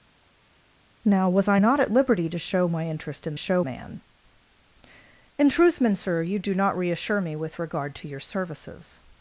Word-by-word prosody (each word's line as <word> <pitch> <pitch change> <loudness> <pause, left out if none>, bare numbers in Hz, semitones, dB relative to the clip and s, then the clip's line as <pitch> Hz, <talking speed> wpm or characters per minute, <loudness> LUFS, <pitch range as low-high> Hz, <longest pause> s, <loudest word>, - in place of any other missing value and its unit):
Now, 190 -3 +4
was 195 +2 +2
I 200 -1 +5
not 235 +8 +5
at 235 - +1
liberty 235 -10 +3
to 170 +1 -5
show 180 +1 0
my 165 -1 -3
interest 155 -1 -7
in 155 - -5
show 180 +3 0
man?" - - -10 1.4
"In 290 - +6
truth, 340 +3 +4
monsieur, 195 -8 +1
you 180 +5 -2
do 200 0 -2
not 195 -1 +1
reassure 180 +4 -1
me 165 -4 -5
with 160 +2 -8
regard 145 -4 -5
to 155 - -10
your 135 -1 -9
services." 180 -1 -8
185 Hz, 170 wpm, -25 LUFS, 165-205 Hz, 1.4 s, In